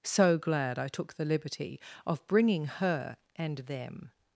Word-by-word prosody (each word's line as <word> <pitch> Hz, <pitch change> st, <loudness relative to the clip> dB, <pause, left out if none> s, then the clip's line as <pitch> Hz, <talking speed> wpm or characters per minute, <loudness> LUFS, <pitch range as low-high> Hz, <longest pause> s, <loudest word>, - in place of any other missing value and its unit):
So 180 Hz, -5 st, +6 dB
glad 145 Hz, -6 st, 0 dB
I -, -, -2 dB
took 175 Hz, +6 st, -7 dB
the 155 Hz, -, -4 dB
liberty 155 Hz, -1 st, -2 dB, 0.3 s
of 155 Hz, -, -2 dB
bringing 210 Hz, -6 st, +5 dB
her 170 Hz, +3 st, -1 dB, 0.2 s
and 155 Hz, -3 st, -4 dB
them." 135 Hz, -1 st, -9 dB
155 Hz, 150 wpm, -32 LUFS, 145-175 Hz, 0.3 s, So